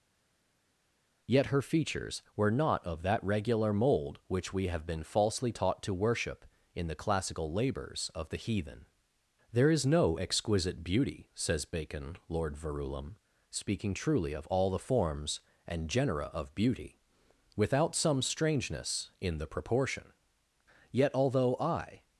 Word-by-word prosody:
Yet 130 +4 +5
her 140 0 +3
features 155 +4 -1
were 105 0 +4
not 155 +7 +2
of 80 -2 -6
that 95 +2 +1
regular 105 +2 +2
mold 100 - +2
which 95 0 -3
we 95 0 0
have 85 -3 -4
been 80 -2 -5
falsely 110 - +2
taught 95 -3 -1
to 105 - -2
worship 110 +5 0 0.3
in 85 - -4
the 80 - -6
classical 95 -6 -1
labors 120 +9 -2
of - - -8
the - - -5
heathen. 95 - -5 0.6
"There 130 +6 +6
is 155 -4 +4
no 140 - +5
exquisite 90 -4 +1
beauty," 100 +11 0
says - - 0
Bacon, 75 0 -7
Lord 80 -3 -3
Verulam, 75 +3 -7 0.3
speaking 100 -1 -2
truly 140 - 0
of - - -8
all 95 +1 +3
the 95 - -2
forms 80 - 0 0.3
and 80 -2 -5
genera - - +1
of 75 0 -8
beauty, 115 +3 0 0.6
"without 135 +10 +3
some 145 -6 +3
strangeness 155 -1 0
in 85 -5 -3
the 80 - -6
proportion." - - -2 0.8
Yet, 135 +4 +4
although 130 -1 +3
I - - -2
100 Hz, 140 wpm, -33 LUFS, 80-125 Hz, 0.8 s, There